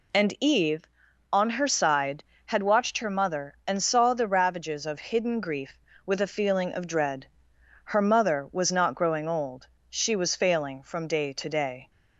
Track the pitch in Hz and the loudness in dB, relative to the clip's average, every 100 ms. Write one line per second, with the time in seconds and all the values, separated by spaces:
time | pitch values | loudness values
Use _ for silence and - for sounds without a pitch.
0 | _ 196 208 - 285 269 156 156 _ _ | _ 2 2 2 2 2 2 -2 _ _
1 | _ _ _ 196 226 226 285 - 165 143 | _ _ _ 2 2 0 -2 2 2 2
2 | 139 143 _ _ - 214 196 220 240 - | 0 -6 _ _ -4 -2 4 2 2 -6
3 | 214 190 190 151 143 _ - 196 - 247 | -4 -2 0 -2 -8 _ -4 -2 2 4
4 | 240 240 220 190 185 175 160 147 151 147 | 4 2 2 2 2 0 -8 -6 -6 -8
5 | - 226 233 233 175 143 135 - _ - | -2 -2 0 -4 -4 -6 -8 -16 _ -16
6 | - 190 196 - 202 190 180 - 175 160 | -4 -2 -2 0 2 2 0 -4 -2 0
7 | 143 135 - _ _ _ _ - - 214 | 0 -4 -12 _ _ _ _ -20 -2 0
8 | 202 226 202 143 139 185 175 180 170 - | 4 4 4 0 -2 -2 0 2 0 2
9 | 170 156 156 165 139 127 - _ _ - | 0 0 -2 -2 -4 -10 -20 _ _ -4
10 | - 208 175 - 185 165 143 135 - 175 | -2 0 0 0 2 2 -2 -10 -8 -8
11 | 160 156 143 135 151 151 139 127 - _ | -2 -2 -2 -6 -4 -2 -4 -6 -18 _
12 | _ | _